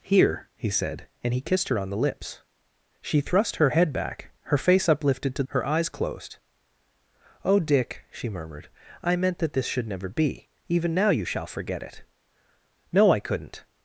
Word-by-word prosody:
"Here," 185 Hz, -, +3 dB
he -, -, -3 dB
said, -, -, -2 dB, 0.2 s
and 120 Hz, -, 0 dB
he 125 Hz, +1 st, -1 dB
kissed 185 Hz, +6 st, 0 dB
her -, -, +2 dB
on 95 Hz, -1 st, -4 dB
the 105 Hz, +6 st, -1 dB
lips. 145 Hz, -, -3 dB, 0.6 s
She 150 Hz, -, +2 dB
thrust 190 Hz, +9 st, +1 dB
her 150 Hz, -3 st, +5 dB
head 160 Hz, +1 st, +3 dB
back, -, -, -5 dB
her 145 Hz, -, +2 dB
face 180 Hz, +5 st, +4 dB
uplifted 135 Hz, -3 st, +2 dB
to 140 Hz, -, 0 dB
her 130 Hz, -2 st, -1 dB
eyes 160 Hz, +4 st, +1 dB
closed. 470 Hz, -, -6 dB, 1.1 s
"Oh, 200 Hz, +1 st, +5 dB
Dick," 140 Hz, -6 st, 0 dB
she 120 Hz, -, -6 dB
murmured, 80 Hz, -6 st, -9 dB, 0.3 s
"I 175 Hz, +1 st, +2 dB
meant 180 Hz, 0 st, 0 dB
that 160 Hz, -3 st, -1 dB
this 130 Hz, -, 0 dB
should 125 Hz, -3 st, -2 dB
never 95 Hz, -2 st, -6 dB
be. 150 Hz, +8 st, -2 dB, 0.2 s
Even 170 Hz, -1 st, +1 dB
now 200 Hz, +4 st, +4 dB
you 130 Hz, -, +1 dB
shall -, -, -4 dB
forget -, -, -6 dB
it." -, -, -13 dB, 0.9 s
"No -, -, +7 dB
I -, -, 0 dB
couldn't." -, -, -6 dB
145 Hz, 180 wpm, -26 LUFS, 125-175 Hz, 1.1 s, No